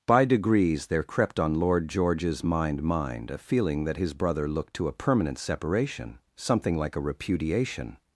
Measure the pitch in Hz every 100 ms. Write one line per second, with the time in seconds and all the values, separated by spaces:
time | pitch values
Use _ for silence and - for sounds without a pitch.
0 | - 120 131 123 101 107 87 76 - 82
1 | 76 - 107 - 80 78 87 90 80 95
2 | 87 82 87 76 87 82 80 71 80 82
3 | 69 58 57 67 - 127 92 73 78 73
4 | 87 71 90 76 73 76 76 - 80 -
5 | - 123 78 64 - 78 78 101 135 -
6 | 57 58 _ - - 117 101 82 76 80
7 | 71 71 - 87 78 95 131 - 58 -
8 | _